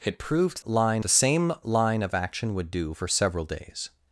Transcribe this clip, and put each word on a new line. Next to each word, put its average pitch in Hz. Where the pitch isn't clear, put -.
It 98
proved 170
line 113
the 107
same 160
line 113
of 98
action 95
would 87
do 82
for 87
several 87
days. -